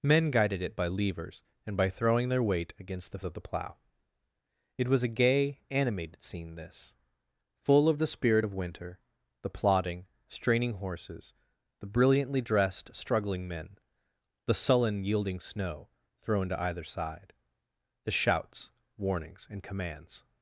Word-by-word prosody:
Men 155 +2 +6
guided 105 -6 +3
it 90 - -4
by 90 - 0
levers, 95 -2 -3 0.2
and 105 -3 -6
by 95 -1 +4
throwing 115 +5 +2
their 130 0 +2
weight 90 -7 0
against 95 -2 -9
the - - -9
of - - -5
the - - -10
plow. - - -6 1.0
It 125 0 0
was 135 -2 +4
a 125 - +2
gay, 135 +4 +3
animated 105 - -1
scene 85 -2 -8
this, 80 -1 -14 0.7
full 145 +2 +6
of 155 -2 +3
the 155 - +2
spirit 110 -6 +3
of 100 -2 -3
winter 90 -1 -8 0.4
the - - -3
plodding, 95 -2 +1 0.2
straining 120 0 +1
horses, 95 -3 -9 0.5
the - - -11
brilliantly 130 +4 +4
dressed, 100 -5 0
struggling 100 -4 -2
men, 85 -3 -9 0.7
the - - +3
sullen 115 -6 +3
yielding 100 -2 -1
snow 85 -7 -7 0.3
thrown 100 -4 0
to 95 - -3
either 85 -1 -3
side, 80 0 -7 0.7
the - - -4
shouts, - - +1 0.3
warnings, 95 -5 -4
and 100 -2 -10
commands. 85 -5 -8
100 Hz, 145 wpm, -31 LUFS, 90-120 Hz, 1.0 s, Men